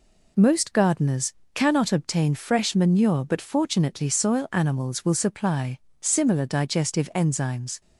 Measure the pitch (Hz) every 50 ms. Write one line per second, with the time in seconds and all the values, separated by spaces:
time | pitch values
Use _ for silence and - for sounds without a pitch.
0 | _ _ _ _ _ _ _ 202 196 254 320 330 - - _ 220 196 185 165 -
1 | 147 139 131 131 135 - _ - - _ _ - 254 294 294 285 226 - 202 175
2 | - - - 170 156 151 143 - - - 233 233 214 - - 190 180 175 180 190
3 | 226 220 175 135 135 143 160 156 - - - 285 320 - - 196 156 135 - -
4 | 151 139 - - - 208 233 262 277 - - 180 160 147 139 131 131 131 123 -
5 | - 170 165 - - 196 _ - - 190 160 139 131 127 127 - _ - _ _
6 | - - - 311 311 254 185 147 139 127 - 143 147 139 - 170 151 - - 170
7 | 143 - - 185 170 156 139 - 139 127 127 123 123 123 - - _ _ _